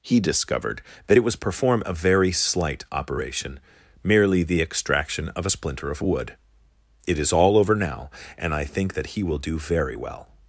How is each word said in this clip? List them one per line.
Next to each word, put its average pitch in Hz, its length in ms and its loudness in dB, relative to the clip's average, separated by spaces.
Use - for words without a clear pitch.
He 120 180 2
discovered 64 640 -2
that 110 120 8
it 120 80 6
was 113 100 0
perform 117 500 0
a 98 80 -4
very 92 380 4
slight 85 600 -2
operation, 69 680 -6
merely 98 400 6
the 82 200 2
extraction - 640 -2
of - 160 -8
a - 60 0
splinter 71 420 -4
of - 120 -6
wood. 76 320 -2
It 85 120 0
is 73 140 0
all 92 240 6
over 104 180 4
now, 71 360 -4
and 82 160 -4
I 76 120 -2
think 95 300 -4
that 78 120 -6
he 107 160 -6
will 80 160 -2
do 78 200 -4
very 73 380 -2
well." - 340 -12